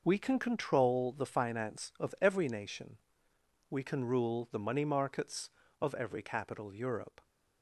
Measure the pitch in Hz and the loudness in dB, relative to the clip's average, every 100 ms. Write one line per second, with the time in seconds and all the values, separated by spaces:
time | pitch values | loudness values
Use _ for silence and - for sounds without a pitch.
0 | 170 202 - 262 240 233 - 147 127 127 | 4 2 2 0 2 -2 2 6 6 4
1 | 127 139 131 147 120 117 107 113 - _ | 0 -2 -2 0 0 0 -4 -6 -12 _
2 | 151 - 196 190 151 107 101 - - 110 | -6 4 4 4 -2 -2 -8 -10 -12 -18
3 | _ _ _ _ _ _ _ 135 131 143 | _ _ _ _ _ _ _ -6 -2 -2
4 | 120 127 117 117 117 113 104 135 147 139 | 2 2 2 0 -2 -4 0 0 2 2
5 | 139 - - - - _ _ _ 151 135 | 0 -2 -6 -8 -12 _ _ _ -2 -2
6 | 113 104 - 117 98 113 104 98 127 107 | -6 -6 -4 -4 -4 -8 -10 -6 -4 -4
7 | 98 - _ _ _ _ | -6 -16 _ _ _ _